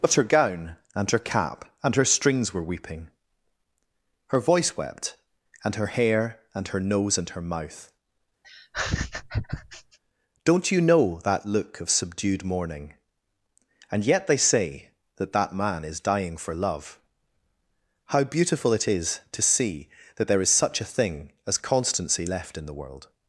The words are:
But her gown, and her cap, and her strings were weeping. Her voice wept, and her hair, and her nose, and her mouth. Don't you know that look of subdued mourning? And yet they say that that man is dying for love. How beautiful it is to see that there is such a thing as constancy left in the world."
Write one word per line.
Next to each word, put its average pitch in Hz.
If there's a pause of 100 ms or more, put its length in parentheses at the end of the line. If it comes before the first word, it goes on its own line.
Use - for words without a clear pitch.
But 156
her 147
gown, 98 (180)
and 101
her 117
cap, - (180)
and 127
her 131
strings 131
were 87
weeping. 82 (1160)
Her 135
voice 170
wept, - (480)
and 104
her 107
hair, 113 (160)
and 98
her 98
nose, 98
and 87
her 90
mouth. 82 (2500)
Don't 175
you 185
know 131
that 98
look 104
of 85
subdued 92
mourning? 82 (960)
And 104
yet 180
they 147
say 85 (280)
that 95
that 101
man 95
is 80
dying 95
for 82
love. 85 (1040)
How 139
beautiful 151
it 107
is 87 (120)
to -
see 95 (260)
that 107
there 98
is 92
such -
a 110
thing 80 (120)
as 101
constancy 123
left 90
in 78
the 76
world." 67 (200)